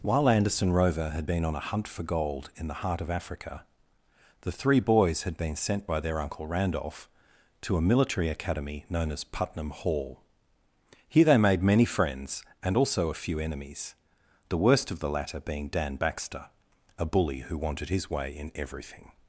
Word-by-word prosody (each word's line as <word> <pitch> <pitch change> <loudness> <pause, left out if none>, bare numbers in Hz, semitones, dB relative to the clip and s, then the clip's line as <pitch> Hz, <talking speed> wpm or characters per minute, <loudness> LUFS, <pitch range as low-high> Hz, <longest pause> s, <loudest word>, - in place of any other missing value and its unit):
While 140 -1 +4
Anderson 105 -4 +4
Rover 90 -3 +3
had 80 0 -5
been 85 -1 -1
on 80 -2 -1
a - - -6
hunt 105 0 -2
for 85 - -8
gold 75 -4 -3
in 80 0 -7
the 75 - -6
heart 85 -2 -2
of 85 - -6
Africa, 85 0 -7 0.8
the - - -3
three 135 +8 +4
boys 110 -9 +4
had 85 -3 -5
been 80 -3 -4
sent 100 +1 -2
by 80 -3 -1
their 80 -1 -2
Uncle 75 +1 -7
Randolph 90 +1 -3 0.5
to - - 0
a 85 +3 +2
military 115 -9 +3
academy 75 -1 -5
known 85 -3 -1
as 75 - -5
Putnam 75 -1 -5
Hall. 70 -4 -4 0.9
Here 165 +1 +8
they 150 -6 +8
made 95 -4 +5
many 105 +4 +7
friends 70 -8 -2 0.2
and 95 +4 0
also 95 -11 +3
a 80 +1 -6
few 85 -3 -3
enemies, 70 -3 -7 0.6
the 85 - 0
worst 125 +8 +5
of - - -6
the 75 - -3
latter 75 0 -4
being 75 -1 -6
Dan 75 -5 -3
Baxter, - - -4 0.5
a 85 - -1
bully 80 -6 0
who - - -6
wanted - - -4
his 95 -1 -2
way 70 -2 -4
in 75 +2 -10
everything. - - -10
80 Hz, 185 wpm, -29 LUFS, 75-95 Hz, 0.9 s, Here